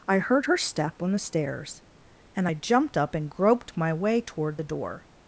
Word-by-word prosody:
I 195 0 +5
heard 255 +10 +3
her 355 +3 +4
step 160 - -2
on 180 - 0
the 205 - +1
stairs, 155 -7 -4 0.5
and 190 -2 0
I 175 - +1
jumped 240 - +2
up 145 +4 0
and 150 -3 -3
groped 215 +9 +2
my 160 -1 0
way 215 +7 +2
toward 155 -8 -5
the 160 - -5
door. 155 0 -7
175 Hz, 205 wpm, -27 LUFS, 155-225 Hz, 0.5 s, I